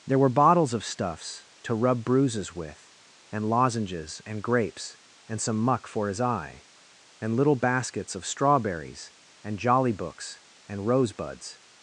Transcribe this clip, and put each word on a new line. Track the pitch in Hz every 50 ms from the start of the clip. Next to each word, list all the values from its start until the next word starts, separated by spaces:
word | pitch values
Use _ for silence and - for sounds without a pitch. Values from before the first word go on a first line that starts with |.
| _
There | - 135 135
were | 139 135
bottles | 117 143 143 160 175 175 160 123 120
of | 107 -
stuffs | - - - 104 90 80 - - - - - - - - - -
to | - 120
rub | 107 117 127 127 120 113
bruises | 123 127 131 139 131 110 107 90 - 82
with, | 87 82 76 76 - - - - - - - - - - -
and | - 107 107 107
lozenges | 113 120 127 127 113 117 107 90 90 82 78 80 - - -
and | 104 110 107 98
grapes, | 117 120 120 107 87 - - - - - - - - - - -
and | - 113 104
some | - 123 110 107
muck | 113 127 127 107 -
for | - - 113 104 101
his | 95 98
eye, | 123 123 120 98 76 69 64 - - - - - - _ - - - - - -
and | 113 110 113
little | 120 139 151 147
baskets | 120 127 123 127 127 120 - - 107 92 - -
of | 95 -
strawberries, | - - - 143 139 143 139 107 104 87 80 71 64 65 - - - - - - - - -
and | - 107 107 92
jolly | 101 120 123 131 131 123
books | 107 85 90 80 - - - - - - - - - - -
and | - 104 101 98
rosebuds. | 113 123 135 131 107 98 - 87 69 67 62 - - - - - _ - -